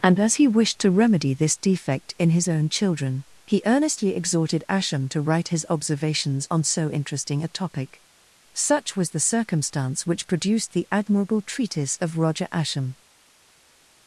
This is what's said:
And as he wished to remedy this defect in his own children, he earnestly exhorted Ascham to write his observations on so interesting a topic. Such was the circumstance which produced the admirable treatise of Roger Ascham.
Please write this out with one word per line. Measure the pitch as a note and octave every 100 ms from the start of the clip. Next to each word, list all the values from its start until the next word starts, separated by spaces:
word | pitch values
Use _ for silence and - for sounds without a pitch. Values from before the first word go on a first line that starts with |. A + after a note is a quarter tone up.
And | F#3 F3+
as | A3
he | - D4
wished | G#3+ A3 -
to | G3+
remedy | F#3 A#3 F#3 C#3+
this | C3+ D#3 -
defect | G3 F#3 - C3+ - -
in | E3+
his | E3+ F3+
own | D#3+ D3+
children, | - G3+ D#3 C3+ C3 - - -
he | G3+ G#3
earnestly | C4 D4+ - G3 F3+
exhorted | E3+ E3 D#3+ D#3+ -
Ascham | F#3+ - D3 C3+
to | D#3
write | D3 D#3+ E3
his | E3 -
observations | E3 D3+ C#3+ D#3 D3+ C#3+ C3+ -
on | E3
so | D3+ - D#3
interesting | C#3+ C#3+ C#3+ - C#3+
a | D#3+
topic. | - F3+ C#3+ C3 - _ _ _ _ _
Such | - - D4 - G3
was | F3
the | D#3
circumstance | - A#3 A3 D#3+ - D3+ C3 D3+ E3+
which | E3+ -
produced | D#3+ F#3+ A3 -
the | C4 -
admirable | G3 G#3+ G3+ G3 G#3+
treatise | - - A3 D#3+ C#3 -
of | E3+ D#3+
Roger | D#3+ D#3 F#3
Ascham. | F3 D3 D3 C3 C3 _ _ _ _ _ _ _ _ _ _